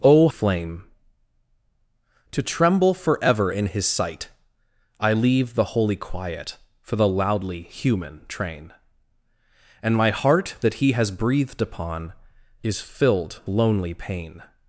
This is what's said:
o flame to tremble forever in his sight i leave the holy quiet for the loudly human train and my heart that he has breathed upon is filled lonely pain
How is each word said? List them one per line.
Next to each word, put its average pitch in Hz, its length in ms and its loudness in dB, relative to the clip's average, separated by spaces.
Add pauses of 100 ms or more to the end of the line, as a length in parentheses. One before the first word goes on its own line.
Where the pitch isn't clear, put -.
o 151 260 8
flame 85 560 -2 (1500)
to 139 100 -2
tremble 185 500 2
forever 110 600 0
in 101 140 -2
his 95 200 -4
sight 85 440 -6 (680)
i 107 140 2
leave 123 420 2
the 107 200 0
holy 107 200 2
quiet 87 600 -8 (240)
for - 160 -6
the 107 100 4
loudly 95 540 -2
human 82 680 -4
train 82 460 -10 (1080)
and 113 140 2
my 113 160 4
heart 151 480 0
that 117 240 0
he 135 80 4
has 113 180 0
breathed 120 520 -2
upon 82 540 -6 (480)
is 107 180 -4
filled 98 680 -2
lonely 101 440 0
pain 85 480 -10 (280)